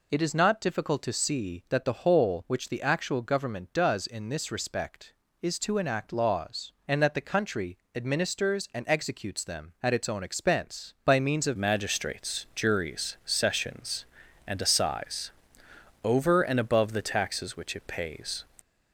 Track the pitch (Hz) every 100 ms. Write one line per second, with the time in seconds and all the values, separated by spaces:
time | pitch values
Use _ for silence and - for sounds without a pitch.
0 | _ 147 160 156 185 220 180 - 160 143
1 | - - - 143 95 87 _ 131 127 -
2 | 175 175 107 87 - 127 - 120 131 160
3 | - 135 113 139 135 101 92 165 175 104
4 | - 113 107 143 - 107 - 101 80 -
5 | - _ _ _ 175 170 - 208 165 110
6 | - 117 117 92 76 - - _ - 143
7 | 147 143 - 196 208 113 90 87 _ 123
8 | 123 143 180 - 196 196 - 120 120 156
9 | - - 104 - - 82 80 _ 123 120
10 | - 104 90 - - 143 80 - - _
11 | - 135 135 151 147 110 101 104 98 -
12 | 73 - - - - - 110 101 80 -
13 | - - - - 107 - - - - -
14 | - - - - - 95 92 - 90 60
15 | - - - - _ - - - - _
16 | 110 127 151 175 - 127 113 113 107 110
17 | - 107 95 - 92 - - 82 - -
18 | 82 73 - - - - _ _ _